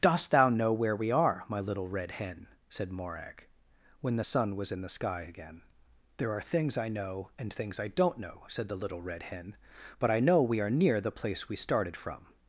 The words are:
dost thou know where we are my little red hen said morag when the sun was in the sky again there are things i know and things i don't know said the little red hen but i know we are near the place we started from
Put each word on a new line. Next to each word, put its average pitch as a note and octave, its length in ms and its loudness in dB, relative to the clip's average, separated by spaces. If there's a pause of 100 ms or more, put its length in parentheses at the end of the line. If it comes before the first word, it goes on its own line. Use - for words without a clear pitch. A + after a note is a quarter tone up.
dost E3+ 300 4
thou C3+ 180 8
know A2+ 240 4
where A2 220 2
we A2 160 0
are B2+ 360 4
my G#2+ 120 -2
little G2 280 -2
red F#2 260 -4
hen F2+ 340 -8 (220)
said F#2 220 -6
morag F2 540 -8 (540)
when A#2+ 160 0
the A2+ 80 0
sun G#2+ 340 0
was G2 160 -4
in F#2 100 -4
the F#2 80 -8
sky F2+ 340 -4
again E2 400 -16 (560)
there A#2 120 -2
are G#2 100 -4
things D#3 360 0
i A2+ 100 -2
know G2 500 -6
and A2+ 160 -8
things G#2+ 280 -6
i G#2+ 80 -4
don't F3 320 0
know - 280 -12
said A2 200 -6
the G2 100 -6
little F2+ 240 -6
red F2 220 -8
hen F#2 320 -12 (420)
but A#2 140 2
i A2 80 4
know D#3+ 220 6
we A#2 180 2
are G#2 100 0
near C3+ 300 2
the G2+ 160 -4
place - 320 4
we G#2+ 80 -4
started G2 400 2
from - 320 -10 (220)